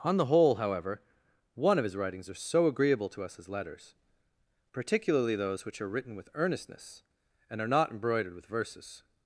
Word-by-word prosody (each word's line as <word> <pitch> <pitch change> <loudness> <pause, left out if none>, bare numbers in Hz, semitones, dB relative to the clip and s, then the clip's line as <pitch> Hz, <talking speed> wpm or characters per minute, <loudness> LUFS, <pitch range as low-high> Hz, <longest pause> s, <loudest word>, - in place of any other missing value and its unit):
On 175 +4 +2
the 175 - +4
whole, 160 +4 +7
however, 100 -5 -4 0.5
one 195 - +4
of - - +2
his 100 -3 -5
writings 95 -1 -5
are - - -10
so 165 - +3
agreeable 140 -7 +2
to - - -10
us - - -11
as 85 +2 -19
Letters, 100 -2 -9 0.8
particularly 130 - +1
those 95 -2 -3
which - - -10
are 100 - -5
written 120 +1 -6
with 95 - -15
earnestness, - - -4 0.5
and 110 -1 -6
are 110 - -2
not 150 +4 +4
embroidered 110 -4 -2
with 90 - -17
verses. 115 +1 -7
110 Hz, 180 wpm, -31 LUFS, 100-140 Hz, 0.8 s, whole